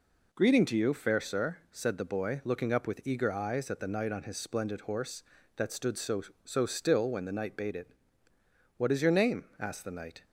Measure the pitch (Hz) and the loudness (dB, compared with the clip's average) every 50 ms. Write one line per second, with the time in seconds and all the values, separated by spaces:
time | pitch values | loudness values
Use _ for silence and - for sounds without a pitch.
0 | _ _ _ _ _ _ _ - 175 240 269 262 175 - 117 110 107 127 143 - | _ _ _ _ _ _ _ 4 6 8 8 8 6 6 4 4 4 4 2 2
1 | - 113 110 107 - - - 98 113 151 175 - _ _ - - - 120 104 85 | 2 2 2 2 0 -2 -2 -2 -2 -2 -4 -8 _ _ -16 -4 -2 -2 -2 -2
2 | 104 - 101 95 95 101 135 143 - 123 123 - 127 117 120 123 - 113 104 - | -6 -4 -2 -2 -2 -2 -4 -4 -2 -4 -2 -2 0 2 2 0 0 -2 -6 -4
3 | - 135 131 120 123 107 95 101 104 104 117 139 135 - 101 - 104 95 101 107 | -4 -4 -2 0 0 0 0 0 -2 -2 -2 -4 -4 -6 -6 -6 -4 -4 -2 -2
4 | 110 110 107 101 - 113 95 - - - - 113 110 104 104 98 - - 104 110 | -2 -2 -4 -6 -8 -8 -10 -10 -8 -4 -2 -2 -2 -2 -6 -6 -6 -6 -4 -4
5 | 127 - - - _ _ - - _ _ _ - 113 104 - - - 123 110 - | -4 -8 -10 -14 _ _ -20 -20 _ _ _ -4 -4 -4 -4 -4 -4 -4 -4 -4
6 | - - 113 98 92 - _ _ _ - - 135 123 113 - - _ 165 160 110 | -4 -4 -4 -4 -4 -10 _ _ _ -4 0 0 0 0 -2 -4 _ 2 2 2
7 | 110 127 123 101 90 92 98 107 107 98 - - 104 104 87 87 90 _ _ _ | 2 0 -4 -4 -4 -4 -4 -4 -6 -6 -6 -6 -6 -4 -6 -6 -10 _ _ _
8 | _ _ _ _ _ _ _ _ _ _ _ _ _ _ _ _ 120 123 139 135 | _ _ _ _ _ _ _ _ _ _ _ _ _ _ _ _ 0 0 2 4
9 | 151 165 170 185 214 247 - 92 - - - - 107 104 - - - 95 90 87 | 4 6 6 6 4 4 2 -2 -6 -12 -10 -8 -6 -6 -6 -8 -10 -8 -8 -8
10 | 82 82 - - _ _ | -10 -10 -14 -18 _ _